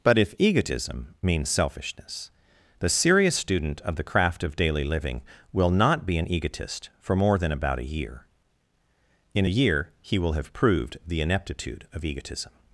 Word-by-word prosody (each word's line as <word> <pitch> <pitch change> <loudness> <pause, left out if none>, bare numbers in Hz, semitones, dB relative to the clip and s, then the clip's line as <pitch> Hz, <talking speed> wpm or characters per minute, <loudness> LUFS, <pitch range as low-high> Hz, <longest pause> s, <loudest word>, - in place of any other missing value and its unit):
But 120 -1 +7
if 105 -2 +4
egotism 205 +3 +1
means 85 -6 0
selfishness, - - -3 0.5
the 90 - 0
serious 185 - +6
student 80 -6 -1
of - - -5
the - - -3
craft 90 +1 +1
of 80 -4 -4
daily 80 -4 +1
living 70 -4 -4 0.3
will 90 -2 +3
not 95 +5 +4
be 90 -3 0
an 85 +2 -3
egotist 85 -3 -4
for 95 - -1
more 100 +1 +4
than 85 -4 -1
about 70 -3 -2
a - - -6
year. 65 -4 -8 1.1
In 100 -2 +3
a - - +3
year 130 +9 +2
he - - -1
will 85 -2 0
have 75 -2 -5
proved - - +1
the 85 -2 -2
ineptitude 95 +6 -3
of - - -9
egotism. 70 -3 -6
85 Hz, 170 wpm, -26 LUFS, 75-95 Hz, 1.1 s, But